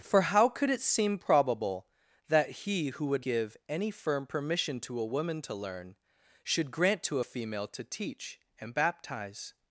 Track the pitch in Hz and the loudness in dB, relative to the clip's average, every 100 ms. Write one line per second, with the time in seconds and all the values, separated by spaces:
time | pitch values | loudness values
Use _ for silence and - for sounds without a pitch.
0 | - 196 165 202 240 - 277 254 - - | 6 4 6 6 6 4 0 0 0 2
1 | 208 202 - 151 135 110 104 92 - _ | 2 0 4 6 6 0 -2 -4 -8 _
2 | _ _ - 156 139 139 202 196 143 - | _ _ 2 2 4 -4 -2 0 -2 -2
3 | 147 135 127 117 107 - - 156 214 - | 0 0 2 0 0 -6 -6 -4 -4 -2
4 | - 143 135 156 143 165 - 123 - 120 | -2 -2 -2 -4 -2 -2 -2 -4 -4 -4
5 | 110 131 170 160 - 104 98 92 90 - | -2 -2 -2 -4 -6 -6 -4 -6 -10 -16
6 | _ _ _ _ - - 147 135 185 208 | _ _ _ _ -4 -2 -2 2 2 2
7 | - 143 120 127 113 107 104 - 117 - | -2 -2 -2 -4 -4 -4 -6 -8 -10 -6
8 | 196 - - - _ _ 113 123 160 - | -8 -8 -14 -14 _ _ -6 0 0 -2
9 | - 123 101 101 - _ _ | -10 -8 -8 -10 -16 _ _